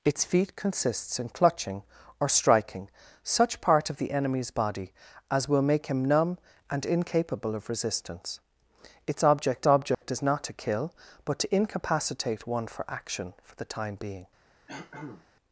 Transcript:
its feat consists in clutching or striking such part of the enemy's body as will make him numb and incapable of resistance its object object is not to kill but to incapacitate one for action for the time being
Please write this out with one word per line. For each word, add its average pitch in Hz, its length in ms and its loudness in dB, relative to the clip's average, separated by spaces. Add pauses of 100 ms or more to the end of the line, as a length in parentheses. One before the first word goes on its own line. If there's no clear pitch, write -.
its - 220 0
feat 180 300 0
consists - 640 -4
in 117 100 -6
clutching 101 540 2 (360)
or 143 80 2
striking 107 640 4 (320)
such - 400 0
part 151 300 4
of 143 60 -8
the - 140 -4
enemy's 131 380 -2
body 101 460 -4 (360)
as 135 200 0
will 143 120 4
make 147 260 2
him 131 180 0
numb 160 320 4 (320)
and 143 160 -4
incapable 165 680 0
of 104 140 -8
resistance - 720 -6 (680)
its 151 160 -2
object 147 440 4
object 139 460 2
is 123 100 -4
not 143 220 0
to 104 100 -10
kill 117 400 -4 (320)
but 143 140 -2
to - 160 -2
incapacitate 156 920 -2
one 117 200 -2
for - 220 -10
action - 520 -8
for - 140 -20
the 131 100 -10
time 107 300 -6
being 98 300 -10 (1300)